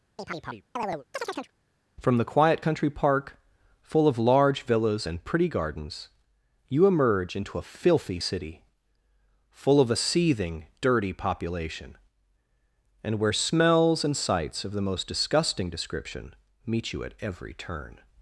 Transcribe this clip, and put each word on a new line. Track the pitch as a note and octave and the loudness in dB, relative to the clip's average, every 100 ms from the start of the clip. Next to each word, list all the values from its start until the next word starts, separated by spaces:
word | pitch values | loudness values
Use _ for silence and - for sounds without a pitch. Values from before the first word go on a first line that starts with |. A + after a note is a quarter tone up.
| _ - F#3+ D#3 C#3+ G3 _ - G3+ D3+ - - A#4 D#4+ - _ _ _ _ - | _ -16 -10 -10 -10 -14 _ -8 -6 -6 -10 -8 -6 -6 -10 _ _ _ _ -4
From | C3+ | 0
the | B2 | 2
quiet | A2 D3 D#3 D#3 | 2 2 4 2
country | D#3+ D3+ D3+ | 0 -2 -2
park, | - D3 C#3 C#3+ - _ _ _ _ | 0 0 0 -2 -20 _ _ _ _
full | _ D#3 D3+ | _ 2 4
of | A#2 | 4
large | A2+ C3+ C#3 C3+ | 4 6 4 2
villas | - A2+ A2 G#2+ | 0 0 2 -2
and | - E2+ | -4 -8
pretty | - E3+ F3 | -4 0 0
gardens, | A2+ D#2 D2 D2+ - - _ _ _ _ _ _ | 0 -4 -6 -12 -14 -18 _ _ _ _ _ _
you | C3+ G3 | 4 4
emerge | E3+ B2+ G2 F2+ G2+ | 6 4 2 -2 -6
into | G2 F2+ | -6 -8
a | |
filthy | - - F3+ D#3+ - F2 | -10 0 4 4 2 -6
city, | - F#2 D#2 D#2 _ _ _ _ _ _ _ _ _ | -4 -6 -8 -14 _ _ _ _ _ _ _ _ _
full | _ - C#3+ | _ 4 6
of | A#2+ | 6
a | A2 | 2
seething, | - F3 E3+ A#2 F2 D#2+ - _ | 0 2 2 0 -2 -6 -12 _
dirty | C3 A#2+ G2+ | 0 2 0
population, | F2 G2 E2+ E2+ F2 D#2+ - - - _ _ _ _ _ _ _ _ _ _ | -4 -4 -2 -4 -6 -6 -10 -14 -20 _ _ _ _ _ _ _ _ _ _
and | G#2 A2 | -4 0
where | G#2+ | 0
smells | G#2 - E3 E3 E3 E3 D#3+ | 0 0 4 4 6 4 2
and | D3 C#3+ | -2 -2
sights | - F#2 D2+ - | 0 0 -2 -6
of | G2+ | -6
the | G2+ | -4
most | G2 F2+ - | -2 -4 -6
disgusting | F#2 - D3 E3 - F2+ | -6 0 0 0 -4 -6
description | - - D#2+ - - A1 - _ _ | -6 -8 -8 -8 -12 -14 -20 _ _
meet | - A2+ - | -4 -4 -4
you | C#2+ | -8
at | A#1 - | -10 -8
every | A2 F2 G#1+ | -10 -8 -14
turn. | - - E2 A#1 - _ _ | -14 -10 -10 -12 -20 _ _